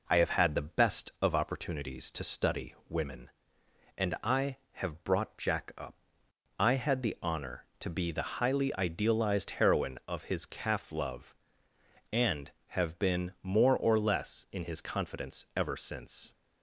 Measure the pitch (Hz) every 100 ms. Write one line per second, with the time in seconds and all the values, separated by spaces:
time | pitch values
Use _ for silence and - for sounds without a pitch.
0 | - 87 85 - 87 76 76 - 117 -
1 | - _ 95 80 76 80 - 78 69 65
2 | - - - - 85 73 64 - _ 82
3 | - 62 64 _ _ _ _ _ _ -
4 | 95 85 107 131 139 131 _ - 90 78
5 | - 92 110 - - 82 - - - -
6 | _ _ _ _ _ - 104 131 147 135
7 | 123 - 87 80 65 62 _ _ 98 85
8 | 87 82 90 - 123 139 135 - 92 85
9 | 107 110 110 101 - - 107 82 67 64
10 | - 87 - 90 - - 110 107 - 78
11 | 69 65 - _ _ _ _ _ _ -
12 | _ 117 117 76 67 _ _ - 85 82
13 | 95 90 90 - 95 104 127 131 113 110
14 | 104 85 - - - 95 85 82 - 101
15 | 90 78 67 - - - 78 67 - 69
16 | 60 - - _ _ _